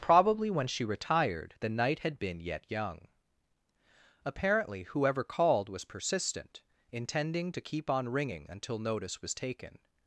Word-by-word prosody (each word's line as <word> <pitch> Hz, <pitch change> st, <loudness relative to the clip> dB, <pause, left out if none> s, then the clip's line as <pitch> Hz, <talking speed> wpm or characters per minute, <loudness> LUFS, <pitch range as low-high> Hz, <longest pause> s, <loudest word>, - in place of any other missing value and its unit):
Probably 215 Hz, +5 st, +8 dB
when 150 Hz, -10 st, +1 dB
she 130 Hz, -, -1 dB
retired 135 Hz, +8 st, +1 dB
the 110 Hz, -, -1 dB
night 120 Hz, +7 st, +2 dB
had 160 Hz, -4 st, -2 dB
been 90 Hz, -6 st, -4 dB
yet 85 Hz, +1 st, -6 dB
young. 105 Hz, -6 st, -4 dB, 1.2 s
Apparently 195 Hz, -, +1 dB
whoever 135 Hz, +3 st, +2 dB
called 105 Hz, -, +4 dB
was 95 Hz, -1 st, -7 dB
persistent; -, -, -2 dB, 0.3 s
intending 155 Hz, +9 st, -2 dB
to -, -, -5 dB
keep 155 Hz, -1 st, -5 dB
on 130 Hz, -2 st, +1 dB
ringing 120 Hz, -, -2 dB
until 110 Hz, +3 st, -6 dB
notice 110 Hz, -3 st, -3 dB
was -, -, -2 dB
taken. 130 Hz, -1 st, -7 dB
130 Hz, 145 wpm, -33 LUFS, 105-160 Hz, 1.2 s, Probably